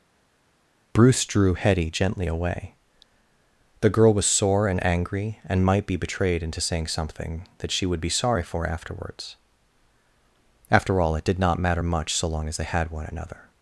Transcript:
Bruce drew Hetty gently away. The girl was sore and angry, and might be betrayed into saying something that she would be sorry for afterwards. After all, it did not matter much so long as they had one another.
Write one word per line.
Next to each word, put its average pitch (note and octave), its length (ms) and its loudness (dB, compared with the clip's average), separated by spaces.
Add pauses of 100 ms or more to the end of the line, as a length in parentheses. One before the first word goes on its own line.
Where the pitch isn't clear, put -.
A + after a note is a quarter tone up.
(920)
Bruce B2 300 8
drew F#2+ 300 2
Hetty F2+ 360 2
gently F2+ 380 -2
away. F2 480 -6 (1040)
The A2 80 4
girl A2 240 6
was G2+ 120 0
sore G2+ 420 2
and F2+ 180 0
angry, F#2 600 -2
and F#2 200 2
might F#2+ 220 2
be F#2 80 -2
betrayed E2+ 480 -2
into D#2+ 180 -6
saying D#2+ 260 -4
something E2 600 -8 (120)
that - 120 -6
she - 140 -2
would F2 160 -2
be E2+ 80 -4
sorry A2+ 340 0
for E2 240 -4
afterwards. - 720 -10 (1300)
After G2+ 280 4
all, D#2+ 160 2
it D#2 80 -4
did F#2 160 0
not F2 200 2
matter F2 240 0
much E2+ 320 -2
so - 140 -2
long D#2 200 -4
as D#2 100 -8
they - 60 -6
had E2 260 -2
one D#2 160 -10
another. - 440 -12 (120)